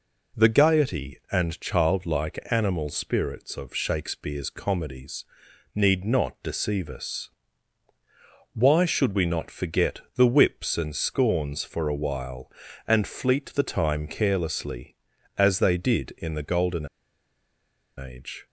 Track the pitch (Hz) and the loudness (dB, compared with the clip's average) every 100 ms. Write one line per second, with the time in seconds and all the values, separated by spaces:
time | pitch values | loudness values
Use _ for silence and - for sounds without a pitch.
0 | _ _ _ 107 110 113 156 160 139 78 | _ _ _ 2 4 6 6 4 0 -2
1 | 67 - _ 95 85 - - 92 80 92 | -6 -10 _ 0 0 -2 0 2 4 2
2 | 85 76 78 - - 113 104 87 76 - | 0 -2 -2 -8 -2 0 2 0 -4 -6
3 | - 117 73 67 - - 67 - - 80 | -2 0 0 -6 -10 -10 -8 -6 -2 -2
4 | - - 76 71 69 - - 92 76 65 | -4 -8 -6 -6 -8 -6 -2 -2 -2 -8
5 | 67 - - _ - - _ 208 101 92 | -12 -14 -14 _ -20 -20 _ 2 4 4
6 | 98 123 71 - 78 - - 104 76 64 | 2 0 0 -4 -8 -4 -2 -2 -4 -8
7 | - - - _ _ _ _ _ _ _ | -10 -12 -12 _ _ _ _ _ _ _
8 | _ _ - - _ 107 127 160 180 - | _ _ -20 -20 _ 2 4 4 2 2
9 | 123 98 87 85 - - 82 90 82 - | 0 2 2 0 -4 -6 -2 2 0 -2
10 | _ - 123 135 - _ - - 78 73 | _ 2 4 6 4 _ -6 -4 -4 -4
11 | - - 123 85 73 71 - 85 76 73 | -4 0 2 2 -2 -6 -8 -4 -2 -2
12 | 73 67 64 64 - - - - - 110 | -2 -4 -6 -10 -14 -20 -20 -18 0 0
13 | 101 - 127 139 - - - - 80 76 | 0 -2 0 0 0 -2 -2 0 0 0
14 | 76 - 104 95 82 - - 62 64 _ | -4 -2 0 0 -2 -6 -6 -8 -10 _
15 | _ _ _ - 101 95 101 90 127 95 | _ _ _ 2 2 4 2 2 2 0
16 | 64 - 82 78 73 87 90 85 76 _ | -2 -8 -6 -4 -2 0 0 -2 -6 _
17 | _ _ _ _ _ _ _ _ _ - | _ _ _ _ _ _ _ _ _ -14
18 | 67 64 - - - | -12 -12 -14 -18 -18